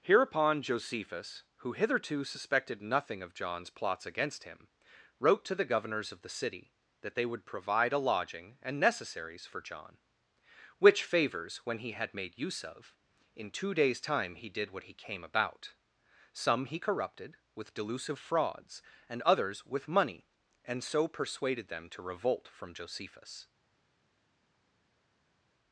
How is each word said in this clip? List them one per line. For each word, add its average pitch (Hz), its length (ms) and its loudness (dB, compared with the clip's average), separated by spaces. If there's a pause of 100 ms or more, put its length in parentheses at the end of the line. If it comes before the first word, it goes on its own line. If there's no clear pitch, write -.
Hereupon 156 600 6
Josephus, 110 800 -4 (140)
who 120 160 -6
hitherto 175 500 0
suspected 131 580 -2
nothing 107 400 -2
of 87 140 -12
John's 87 340 -4
plots 95 380 -2
against 127 380 -4
him, 85 240 -18 (500)
wrote 170 260 4
to - 80 -4
the 170 160 0
governors 107 420 0
of 92 120 -16
the - 60 -12
city, - 420 -6 (300)
that 104 140 -8
they 120 100 2
would 117 200 -6
provide 107 480 2
a 143 40 2
lodging 92 640 0
and 135 180 -6
necessaries 87 680 0
for 92 140 -10
John; 82 380 -12 (840)
which 202 240 10
favors, 113 600 0
when 113 140 -2
he 117 120 -8
had 101 220 -6
made 95 240 -8
use 165 260 -6
of, - 320 -16 (400)
in 104 160 -10
two 196 220 -4
days' 139 260 4
time 107 360 -2
he 113 120 -14
did 101 240 -6
what 95 120 -8
he 95 100 -20
came 95 280 -12
about; 92 520 -2 (580)
some 127 320 2
he 147 160 -6
corrupted 123 560 -4 (180)
with 110 200 -10
delusive 120 460 -4
frauds, - 640 -2 (280)
and 120 140 -6
others 120 420 2
with 135 240 -4
money, 147 340 2 (400)
and 123 180 -4
so 156 280 0
persuaded 131 580 -4
them 85 220 -10
to - 120 -14
revolt 90 460 -2
from 87 260 -14
Josephus. - 720 -12 (2250)